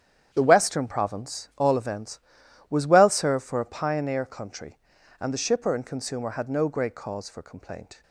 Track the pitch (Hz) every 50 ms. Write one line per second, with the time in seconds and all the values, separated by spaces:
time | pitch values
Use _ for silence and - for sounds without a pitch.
0 | _ _ _ _ _ _ _ 143 135 135 165 202 - - - 160 131 113 - 123
1 | 104 101 104 98 120 - - - - _ _ - 143 139 135 123 113 123 104 104
2 | 110 - - - _ _ _ _ _ - - - - _ 147 151 143 147 175 180
3 | 202 208 - - - 147 135 131 - - 139 123 117 - - - 156 151 151 151
4 | 143 139 135 131 131 127 - - 113 101 - - 87 73 - _ _ _ _ _
5 | _ _ - _ - 131 131 131 - - 117 117 - 196 139 120 123 - 143 131
6 | - - 135 123 120 113 110 131 120 127 135 147 156 151 - 139 127 113 - -
7 | - 110 101 101 - - - - - - - 92 - - - 85 82 _ - -
8 | _ _